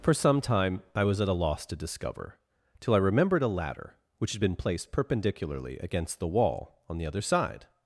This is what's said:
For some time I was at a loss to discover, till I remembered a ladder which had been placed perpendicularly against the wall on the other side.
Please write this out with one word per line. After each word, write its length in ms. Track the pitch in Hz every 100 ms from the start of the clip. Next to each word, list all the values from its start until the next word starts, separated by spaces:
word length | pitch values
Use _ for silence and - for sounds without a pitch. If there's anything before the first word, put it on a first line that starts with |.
For 140 | -
some 260 | 151 143 139
time 400 | 131 107 95 92 -
I 80 | 107
was 180 | 101 98
at 60 | 98
a 60 |
loss 300 | 90 80 73 -
to 80 |
discover, 640 | 76 78 - - - 50 - _ _ _ _
till 160 | -
I 140 | 104 95
remembered 340 | 113 185 180
a 40 | 123
ladder 500 | 92 78 60 - _ _ _
which 140 | 110
had 100 | 104
been 140 | 98
placed 360 | 87 - 87 -
perpendicularly 840 | - 131 120 101 - 80 69 64 65
against 420 | - 90 82 -
the 80 | 85
wall 540 | 101 104 - - _ -
on 80 | 82
the 80 |
other 160 | 80 98
side. 460 | - 175 147 - - _